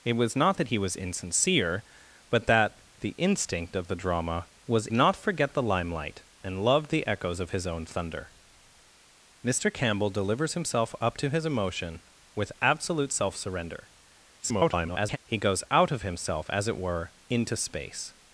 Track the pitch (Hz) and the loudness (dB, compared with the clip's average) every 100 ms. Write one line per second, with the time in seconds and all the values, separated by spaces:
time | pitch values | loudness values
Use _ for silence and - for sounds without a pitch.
0 | 120 117 117 131 170 196 131 113 98 - | 0 2 2 4 2 2 0 0 0 -2
1 | 92 - 90 - 185 175 87 95 - - | -6 -6 -2 2 4 4 2 -2 -6 -20
2 | - - - 117 - 113 104 - - - | -20 -20 0 0 4 4 4 -2 -20 -8
3 | 104 - 175 196 - 87 87 95 90 90 | -8 0 0 0 -2 -4 -4 -6 -4 -4
4 | 92 85 82 85 - - - 113 107 113 | 0 0 0 -4 -6 -16 0 0 2 4
5 | 160 196 - 165 143 - 117 92 85 82 | 4 4 -2 0 0 0 2 2 0 -4
6 | 73 - - - 95 92 110 143 147 156 | -6 -12 -20 -12 -8 0 4 4 2 -2
7 | - 104 90 87 87 95 87 82 80 92 | -2 -2 -4 -4 -4 -2 -4 -6 -6 -6
8 | 85 80 - - - - - - - - | -6 -8 -12 -20 -20 -20 -20 -20 -20 -20
9 | - - - - 120 - - - 120 101 | -20 -20 -20 -6 -2 0 -2 0 0 2
10 | 104 98 98 117 160 180 160 120 113 - | 0 0 0 0 -2 -2 -2 0 -2 0
11 | 117 - 143 160 156 127 95 - 85 80 | -2 0 -2 -2 -2 0 -2 -4 -8 -10
12 | - - - - 104 - 127 151 - 165 | -16 -20 -10 -4 -4 2 2 2 0 -2
13 | 139 - 98 - 101 92 85 82 - - | -2 0 -2 -2 -6 -6 -6 -10 -16 -20
14 | - - - - - 110 165 87 82 - | -20 -20 -20 -10 -2 2 4 2 0 0
15 | 104 143 - 110 107 95 - 147 180 139 | -2 -2 -4 0 2 2 2 4 4 0
16 | 101 87 - 80 - 101 104 - 90 85 | -4 -4 -4 -4 0 -2 0 -2 -2 -2
17 | 82 - - 120 113 113 - 78 58 - | -4 -12 -2 0 0 -2 -4 -6 -8 -10
18 | - - - | -14 -16 -20